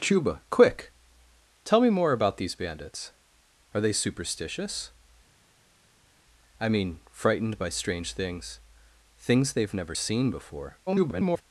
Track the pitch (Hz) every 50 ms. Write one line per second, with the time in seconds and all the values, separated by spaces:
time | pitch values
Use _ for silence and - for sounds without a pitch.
0 | - - 196 190 147 101 76 - - _ - - 240 - - - - - _ _
1 | _ _ _ - - _ _ _ _ _ _ _ _ - 208 233 247 240 208 185
2 | 175 156 131 110 110 98 95 - 98 87 - - 95 85 80 76 73 71 - -
3 | - - _ _ _ _ _ _ _ _ _ _ _ _ - 104 107 110 101 -
4 | - 104 - - 85 - - - 80 78 - - 196 202 - - - - - -
5 | _ _ - _ _ _ _ _ _ _ _ _ _ _ _ _ _ _ _ _
6 | _ _ _ _ _ _ _ _ _ _ _ - 113 113 110 104 95 90 82 82
7 | - - - - - 110 95 82 113 113 107 - 92 87 - - - - 90 85
8 | 87 - - - 95 90 87 87 - - - - - - - - - - _ _
9 | _ _ _ _ - - 120 127 139 139 - 123 107 98 - 95 87 78 80 -
10 | - - 107 117 131 123 90 71 - - - 71 69 71 - _ _ 185 190 190
11 | 185 135 - 185 202 180 170 - _ _